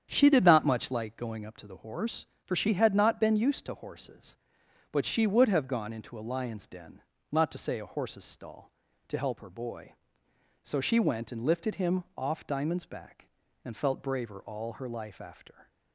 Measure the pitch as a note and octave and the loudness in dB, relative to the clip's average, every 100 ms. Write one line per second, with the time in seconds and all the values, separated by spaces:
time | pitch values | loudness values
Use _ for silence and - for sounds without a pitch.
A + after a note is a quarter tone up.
0 | _ - C#4+ C4 F3 D#3 D3+ B2 - B2 | _ 4 6 8 8 8 6 0 0 -4
1 | A2 - A#2 A2 G#2+ - G#2 F#2 A2 B2+ | -4 -6 -6 -6 -8 -12 -16 -14 -12 -6
2 | A3+ - - _ _ F#3 A#3+ F3+ A3 G3+ | -4 -6 -12 _ _ 0 2 4 4 6
3 | G#3+ A3 A3 G#3+ A#3+ - - G#2 G#2 E2+ | 2 4 2 4 2 0 -8 -10 -10 -14
4 | - - - - _ _ _ _ _ D3 | -16 -18 -20 -20 _ _ _ _ _ -2
5 | - - A3 G#3+ B3 F3+ C3 B2+ G#2+ A2+ | 0 2 4 4 4 4 0 -4 -4 -8
6 | - A2+ A2 C3 B2 A2 - F2+ E2+ E2+ | -10 -10 -6 -4 -4 -6 -10 -14 -16 -20
7 | _ _ _ D#3 D#3+ - - A#2+ G2+ - | _ _ _ 0 2 0 -2 -4 -4 -6
8 | B2+ G2+ - - E2 D#2 - _ _ _ | -6 -8 -10 -10 -12 -14 -20 _ _ _
9 | _ B2 C3+ A#2+ G2+ F#2+ A#2+ F2+ - _ | _ -4 -4 -4 -12 -10 -8 -8 -16 _
10 | _ _ _ _ _ _ - C#3+ - A#3 | _ _ _ _ _ _ -4 -2 2 2
11 | F3+ A2+ A#2 A2+ B2+ E3+ A3 G3 F3 F#3 | 2 0 -6 -4 0 0 -2 -2 0 0
12 | - - C3 D#3+ - C#3 D3+ F3 - F#2 | -4 -6 -4 -4 -4 -4 -2 -4 -6 -14
13 | F2 - _ _ _ _ B2 A2 C#3+ C3+ | -14 -20 _ _ _ _ -14 -4 -2 -2
14 | C3+ C3 A2+ G2 - G#2+ A2+ - B2+ A#2 | -4 -4 -4 -10 -10 -8 -8 -8 -8 -8
15 | G#2+ - F2+ - - - - _ _ | -10 -12 -16 -16 -20 -20 -20 _ _